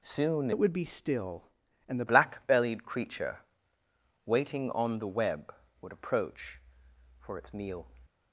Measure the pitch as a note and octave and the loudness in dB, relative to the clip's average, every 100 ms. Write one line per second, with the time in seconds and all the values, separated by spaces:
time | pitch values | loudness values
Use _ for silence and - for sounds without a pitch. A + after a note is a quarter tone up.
0 | - - D3+ D#3+ C3 G#2+ G3+ F3 E3 - | -6 0 0 2 0 2 2 0 -6 -6
1 | - B2+ F#2 E2+ - _ _ _ - B2+ | -2 -2 -2 -8 -14 _ _ _ -6 -4
2 | A#2 A#2+ D3+ - - B2 A#2+ A2 - B2+ | 6 6 6 -4 4 4 4 -2 -6 -6
3 | - - C#2 - _ _ _ _ _ _ | -4 -4 -6 -6 _ _ _ _ _ _
4 | _ _ - A#2+ C#3+ C#3 C3 - A#2 A2 | _ _ 0 0 2 -4 -2 -2 -2 -2
5 | G#2+ G2+ G#2 D2+ - - _ _ F#2 - | -4 0 0 -2 -8 -20 _ _ -16 -14
6 | - A#2+ F2+ - - - - - - - | -2 0 -2 -8 -16 -18 -20 -20 -20 -20
7 | - - - F#2+ - G#2 G2+ F2+ - - | -20 -20 -10 -10 -10 -10 -8 -8 -12 -20
8 | - _ _ | -20 _ _